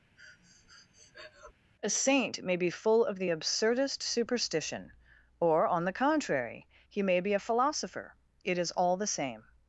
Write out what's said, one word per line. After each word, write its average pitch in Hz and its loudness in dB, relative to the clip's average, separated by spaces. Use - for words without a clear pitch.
A 208 -2
saint - 2
may 180 0
be 175 0
full 220 2
of 190 -4
the 180 -2
absurdest 233 0
superstition, 175 -4
or, 170 4
on 165 0
the 185 -2
contrary, 147 0
he 202 -4
may 180 4
be 202 0
a 202 0
philosopher, 233 -2
it 180 0
is 175 -2
all 180 2
the 202 -2
same. 120 -6